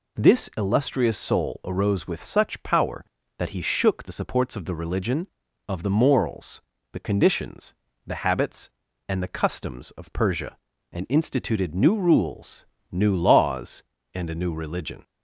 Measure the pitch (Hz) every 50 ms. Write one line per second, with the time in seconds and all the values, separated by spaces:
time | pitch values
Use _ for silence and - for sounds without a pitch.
0 | _ _ _ - 107 160 247 - - - - - 104 95 110 139 - - - 131
1 | 123 113 110 - - - 113 90 80 67 - - - 90 92 92 101 104 101 90
2 | - - 85 - - - - 208 214 - - - _ - - 165 117 67 58 -
3 | - _ _ _ _ _ _ - 90 82 - 92 82 - - - - 226 - -
4 | - - - - 95 - - 127 127 - - 104 82 92 87 78 82 82 90 95
5 | 92 110 127 156 175 _ _ _ _ _ _ _ _ - 98 85 85 101 98 107
6 | 120 139 143 113 87 73 50 50 - - - - _ _ _ _ _ _ - 92
7 | - - 101 101 147 185 - - - 57 50 50 - - _ _ _ _ _ _
8 | _ - 90 - - 95 92 98 143 - - - - - _ _ _ _ _ _
9 | _ - 95 95 90 - - - - 185 - - - 80 62 62 - - - -
10 | 82 - _ - 117 98 87 82 73 - - _ _ _ _ _ _ _ - 87
11 | - _ 131 156 160 - - 127 - - 113 92 95 80 76 90 113 165 220 214
12 | 185 175 160 120 87 73 62 - - - - - - _ _ _ _ _ - 90
13 | 101 104 98 87 85 101 135 127 80 71 67 64 58 - - - _ _ _ _
14 | _ _ _ 95 87 80 82 82 90 87 80 80 80 76 82 90 78 - 60 50
15 | - _ _ _